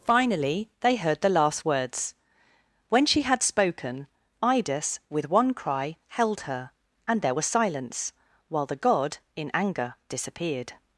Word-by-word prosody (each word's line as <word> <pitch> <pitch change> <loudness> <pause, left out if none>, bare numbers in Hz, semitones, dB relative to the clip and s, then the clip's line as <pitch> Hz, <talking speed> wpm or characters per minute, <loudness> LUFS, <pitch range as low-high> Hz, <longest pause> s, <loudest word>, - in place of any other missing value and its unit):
Finally 215 - +2
they 245 +1 +4
heard 155 -9 0
the 195 - +5
last 150 -5 +3
words: 135 -5 -1 0.7
"When 245 +6 +6
she 300 0 +5
had 255 -2 +2
spoken, 140 -9 +1 0.3
Idas 220 - +1
with 150 0 -3
one 235 +8 +5
cry 140 - -4
Held 220 -4 0
her, 130 -1 -7 0.4
and 225 -1 +2
there 130 -5 +1
was 155 - 0
silence; 170 - 0 0.3
while 150 -3 -2
the 145 - -5
god 150 - +2 0.2
In 155 -3 -7
anger 165 -10 -1
disappeared. 130 -1 -5
160 Hz, 140 wpm, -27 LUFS, 140-225 Hz, 0.7 s, When